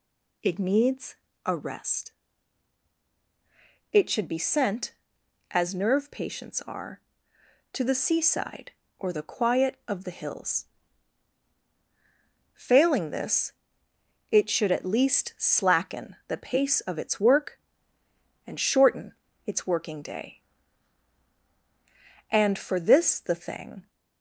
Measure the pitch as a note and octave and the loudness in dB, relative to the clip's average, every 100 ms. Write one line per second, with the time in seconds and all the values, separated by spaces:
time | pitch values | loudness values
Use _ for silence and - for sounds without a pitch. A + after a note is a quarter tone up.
0 | _ _ _ _ - E3+ F#3 G3+ B3 C4 | _ _ _ _ -4 -2 0 2 2 0
1 | - - _ _ - E3 C#3 B2 - - | -10 -20 _ _ -4 -4 -6 -8 -8 -8
2 | - _ _ _ _ _ _ _ _ _ | -10 _ _ _ _ _ _ _ _ _
3 | _ _ _ _ _ _ _ _ _ G#3 | _ _ _ _ _ _ _ _ _ 2
4 | G3+ - F3+ E3 - D4+ A#3 G#3+ - _ | 4 -2 -2 -4 -2 0 0 -2 -8 _
5 | _ _ _ _ _ F3+ F3 F#3 G#3 C#4 | _ _ _ _ _ 0 0 0 2 0
6 | C#4 - E3 - - - - - F2+ G3 | -2 -8 -8 -8 -10 -10 -8 -10 -10 -14
7 | _ _ _ _ _ _ _ - B3 C4 | _ _ _ _ _ _ _ -4 0 0
8 | - E4 D#4 - - - - _ _ _ | 0 0 0 -2 -6 -10 -18 _ _ _
9 | F#3 D#3+ - - A#3 B3 C4 - - F#3 | -6 -6 -8 -2 0 2 2 -2 -8 -6
10 | F#3+ - D3+ - - - - _ _ _ | -6 -8 -8 -8 -6 -8 -8 _ _ _
11 | _ _ _ _ _ _ _ _ _ _ | _ _ _ _ _ _ _ _ _ _
12 | _ _ _ _ _ _ - B3+ E4+ B3 | _ _ _ _ _ _ 6 6 6 2
13 | D#3 - A3 - - _ _ _ _ _ | 0 -6 -2 -4 -4 _ _ _ _ _
14 | _ _ _ G#3+ G#3 - G3+ F3+ F#3 A3 | _ _ _ 2 4 -2 0 0 0 2
15 | C4 - - - - - F#3+ E3+ - - | 2 0 -6 -6 -2 2 4 2 0 -10
16 | - - - F3 - C4 C#4 - - D#3+ | -12 -18 -8 -8 -2 -2 0 -2 -2 -6
17 | - - G#3+ C#4+ - - _ _ _ _ | -6 2 4 4 0 -20 _ _ _ _
18 | _ _ _ _ - - - C4 C4+ - | _ _ _ _ -14 -6 0 6 6 4
19 | - _ _ _ - F#3 - E3+ - D#3 | -12 _ _ _ -8 -6 -2 -2 -2 -12
20 | - F2+ - - _ _ _ _ _ _ | -8 -10 -10 -18 _ _ _ _ _ _
21 | _ _ _ _ _ _ _ _ _ _ | _ _ _ _ _ _ _ _ _ _
22 | - - _ G#3+ G#3 G3 - F3+ E3+ D4 | -20 -20 _ 2 2 0 -2 -2 6 6
23 | E4+ - - E3+ - - - G3 - _ | 4 -4 -4 -4 -4 -12 -12 -16 -18 _
24 | _ _ | _ _